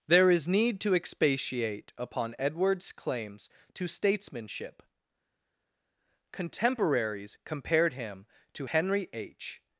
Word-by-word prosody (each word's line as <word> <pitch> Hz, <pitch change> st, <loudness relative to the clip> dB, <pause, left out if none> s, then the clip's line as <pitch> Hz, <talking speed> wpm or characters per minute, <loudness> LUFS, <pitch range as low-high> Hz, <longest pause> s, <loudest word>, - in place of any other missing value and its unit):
There 180 Hz, +3 st, +8 dB
is 170 Hz, -3 st, +3 dB
need 205 Hz, +2 st, +2 dB
to 200 Hz, -3 st, +3 dB
expatiate 130 Hz, -, 0 dB
upon 115 Hz, -1 st, -5 dB
Edward's 180 Hz, +7 st, +1 dB
claims 105 Hz, -5 st, -6 dB, 0.3 s
to 180 Hz, -, -3 dB
statesmanship. 175 Hz, -, -2 dB, 1.5 s
Contemporaries 145 Hz, -, 0 dB
compared 160 Hz, +2 st, +2 dB
him 105 Hz, -6 st, -9 dB, 0.3 s
to 135 Hz, -, -6 dB
Henry 185 Hz, +7 st, +1 dB
H. 110 Hz, -, -8 dB
160 Hz, 100 wpm, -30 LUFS, 115-185 Hz, 1.5 s, There